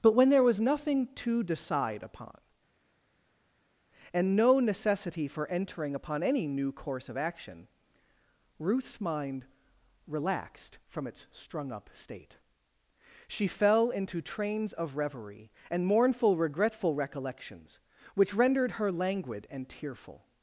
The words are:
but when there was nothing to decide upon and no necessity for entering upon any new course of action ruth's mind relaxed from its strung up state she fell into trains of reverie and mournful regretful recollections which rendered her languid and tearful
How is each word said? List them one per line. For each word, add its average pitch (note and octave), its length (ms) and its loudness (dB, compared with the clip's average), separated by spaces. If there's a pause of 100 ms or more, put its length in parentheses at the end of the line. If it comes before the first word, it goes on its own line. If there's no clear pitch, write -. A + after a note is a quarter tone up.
but A3 120 8
when B3+ 160 6
there C4+ 140 8
was A#3 160 4
nothing C4+ 560 0
to A#3 280 -2
decide C#3 600 -2
upon - 360 -16 (1700)
and F#3+ 220 4
no B3+ 240 6
necessity G3+ 680 0
for D3+ 220 -4
entering F3 460 -2
upon D3 280 -4
any A3 240 0
new C#3 260 -2
course C3 360 -8
of A#2 80 -8
action A2 520 -8 (880)
ruth's G#3+ 420 -2
mind C#3+ 460 -4 (600)
relaxed D3+ 800 -6
from C#3+ 200 -8
its - 260 -12
strung C#3+ 400 -8
up G#2 200 -10
state - 460 -16 (920)
she G3+ 200 -2
fell A3 420 4
into F#3+ 320 -4
trains G#3+ 500 -4
of D3 240 -6
reverie A2 540 -6 (200)
and F3+ 160 0
mournful A3 500 4
regretful E3 580 0
recollections C3 840 -6 (340)
which F#3+ 200 4
rendered B3+ 380 4
her G#3 200 0
languid E3+ 580 -2
and C3 160 -8
tearful - 600 -12 (160)